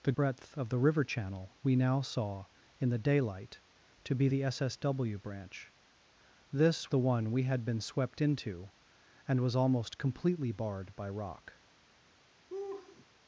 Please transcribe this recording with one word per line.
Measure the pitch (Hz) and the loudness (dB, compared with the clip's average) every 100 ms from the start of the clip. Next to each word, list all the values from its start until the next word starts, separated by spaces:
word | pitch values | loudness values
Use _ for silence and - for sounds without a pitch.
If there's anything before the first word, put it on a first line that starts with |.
The | - | 0
breadth | 131 139 127 - - | 2 0 -2 -10 -8
of | 117 | -2
the | 123 | 4
river | 139 156 131 | 4 4 0
channel | - 98 98 92 - | -2 -4 -8 -10 -4
we | 135 | 2
now | 127 127 131 | 4 4 2
saw, | 131 - 104 98 98 - - _ | 0 -4 -4 -6 -10 -20 -20 _
in | 127 | 0
the | 120 | 2
daylight, | 123 143 117 95 104 - _ _ _ _ | 2 2 2 -4 -14 -18 _ _ _ _
to | - | -4
be | 127 135 | 2 2
the | 135 | 2
S | 135 - | 0 0
S | 131 - | -4 0
W | 143 135 120 101 | -2 0 -2 -2
branch; | 104 98 92 - - _ _ _ _ _ - - _ | -8 -10 -12 -14 -18 _ _ _ _ _ -20 -20 _
this | 135 160 160 - | 4 4 4 0
the | 139 | 2
one | 127 120 110 | 4 2 2
we | 123 | 0
had | 131 131 | 2 0
been | 117 113 | 0 -2
swept | - - 127 - | -2 -2 -4 0
into, | 147 139 - 87 92 _ _ _ - - - | 0 2 -4 -8 -12 _ _ _ -20 -14 -2
and | 131 | 2
was | 123 123 | 2 2
almost | 131 127 110 - | 4 2 -2 -4
completely | 139 - 175 175 127 | -4 0 -2 0 -2
barred | 107 110 98 95 | -2 -4 -4 -10
by | - 101 | -8 -8
rock. | 101 98 - - - _ _ _ _ _ _ _ _ _ 381 392 392 359 - - _ | -6 -6 -10 -16 -20 _ _ _ _ _ _ _ _ _ -10 -8 -10 -14 -20 -20 _